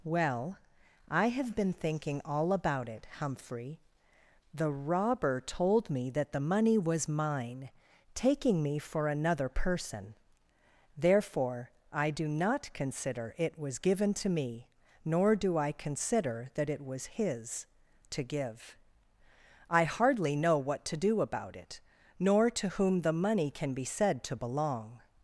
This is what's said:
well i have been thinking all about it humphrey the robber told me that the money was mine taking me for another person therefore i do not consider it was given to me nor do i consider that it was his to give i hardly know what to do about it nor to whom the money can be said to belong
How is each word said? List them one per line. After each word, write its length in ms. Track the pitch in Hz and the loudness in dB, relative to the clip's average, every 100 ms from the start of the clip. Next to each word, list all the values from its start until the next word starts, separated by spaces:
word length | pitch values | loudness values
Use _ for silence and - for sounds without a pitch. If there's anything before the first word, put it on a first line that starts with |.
well 540 | 160 170 156 120 143 196 _ _ - _ - | 0 2 2 0 -4 -10 _ _ -20 _ -2
i 200 | 160 226 | 2 2
have 260 | 247 247 | 0 -4
been 180 | 214 190 | 0 0
thinking 480 | 175 160 156 - 143 | 0 -2 -2 -2 -4
all 280 | - 147 165 | -2 0 0
about 360 | 190 170 139 117 | 0 0 -2 -4
it 160 | 110 - - | -10 -14 -8
humphrey 640 | 147 127 - 120 127 160 _ _ _ _ _ _ _ | -6 -6 -8 -10 -10 -14 _ _ _ _ _ _ _
the 200 | 143 156 | -2 -2
robber 680 | 139 143 175 214 254 143 127 | -2 0 0 2 2 0 0
told 520 | - - 180 220 220 | -4 0 4 4 2
me 180 | 135 127 | -2 -2
that 220 | 131 143 | -2 -2
the 80 | 143 | -2
money 400 | 143 202 226 220 | 0 2 4 4
was 280 | 165 165 156 | 2 0 -2
mine 640 | 151 151 143 120 127 135 - _ - _ | -2 0 -2 -6 -10 -14 -18 _ -20 _
taking 480 | - 247 285 262 175 | 0 2 2 2 2
me 160 | 143 147 | 2 -2
for 280 | - 160 151 | -4 -2 0
another 400 | 147 160 165 131 | 0 0 0 0
person 680 | - 185 180 - 104 101 110 _ _ _ _ _ _ _ - | 2 2 0 -4 -10 -12 -18 _ _ _ _ _ _ _ 0
therefore 720 | 170 202 - 156 127 123 117 _ _ | 4 4 4 -2 -2 -4 -10 _ _
i 160 | 151 151 | -2 -2
do 180 | 147 156 | 0 -2
not 460 | 151 190 285 - | 2 2 0 -4
consider 600 | - 139 - 139 120 113 - | -4 -4 -2 -6 -4 -8 -2
it 220 | 165 - | -4 -2
was 180 | 147 127 | -8 0
given 380 | 180 190 208 | 0 2 2
to 140 | 196 196 | 0 0
me 380 | 170 127 117 - _ _ - | 0 -2 -6 -16 _ _ -10
nor 300 | 160 165 202 | -2 2 4
do 240 | 214 190 165 | 4 2 2
i 120 | 147 | 0
consider 760 | - 151 143 - 226 127 117 127 | -2 -6 -4 0 0 0 -6 -6
that 140 | - 147 | -4 -2
it 120 | 143 | -4
was 360 | 135 131 - - | -6 -10 -8 -2
his 500 | 202 117 117 - - _ _ _ - | -2 -2 -6 -10 -12 _ _ _ -10
to 140 | - | -8
give 520 | 127 147 127 110 - - _ _ _ _ - - - - - | -4 -4 -4 -8 -20 -20 _ _ _ _ -20 -20 -20 -20 2
i 140 | 170 | 4
hardly 520 | 160 - 247 247 151 | 4 4 4 4 0
know 220 | 147 165 151 | 2 4 4
what 260 | 135 143 | 2 -4
to 120 | - 160 | -4 0
do 240 | 190 214 | 2 2
about 340 | 135 113 104 | 0 -2 -8
it 240 | 90 87 - - _ - - | -14 -16 -18 -18 _ -20 -2
nor 320 | 185 202 233 | 4 6 4
to 200 | - 196 | 2 -4
whom 320 | - 190 185 | 2 2 4
the 120 | 160 | 2
money 380 | 160 196 214 147 | 2 2 2 0
can 240 | - 143 | -2 -4
be 100 | 131 | -2
said 380 | 127 - 202 139 | -6 0 0 0
to 120 | - | -4
belong 680 | 117 120 135 151 120 110 120 _ _ | -6 -4 -2 -2 -2 -8 -18 _ _